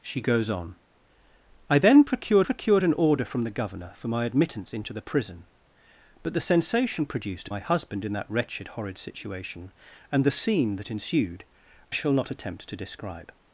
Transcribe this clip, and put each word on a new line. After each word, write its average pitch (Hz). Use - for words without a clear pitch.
She -
goes 117
on: 90
"I 143
then 247
procured 202
procured 196
an 170
order 147
from -
the 117
governor 98
for -
my 117
admittance 120
into 107
the 104
prison, 92
but 160
the -
sensation 175
produced 98
my 107
husband 113
in 104
that 104
wretched, 107
horrid 98
situation, 95
and 139
the 139
scene 135
that 104
ensued, 104
shall 147
not 135
attempt -
to -
describe. 87